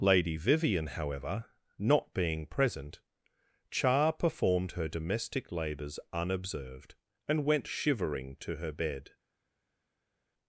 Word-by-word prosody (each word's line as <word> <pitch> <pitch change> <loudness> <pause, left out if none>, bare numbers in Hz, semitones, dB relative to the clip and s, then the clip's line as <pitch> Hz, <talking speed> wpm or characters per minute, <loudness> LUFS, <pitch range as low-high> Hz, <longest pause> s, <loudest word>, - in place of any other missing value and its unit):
Lady 90 -4 +5
Vivian, 105 - +3
however, 75 +7 -4 0.3
not - - +3
being 80 -3 0
present, 75 - -1 0.7
Char 145 +5 +4
performed 90 - +1
her 80 -2 -2
domestic 100 - -3
labours 75 -3 -4
unobserved, 85 -7 -4 0.3
and 150 0 +2
went 150 -1 +3
shivering 75 - -1
to - - -5
her 80 -2 -5
bed. 75 -3 -4
85 Hz, 105 wpm, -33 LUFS, 75-115 Hz, 0.7 s, Lady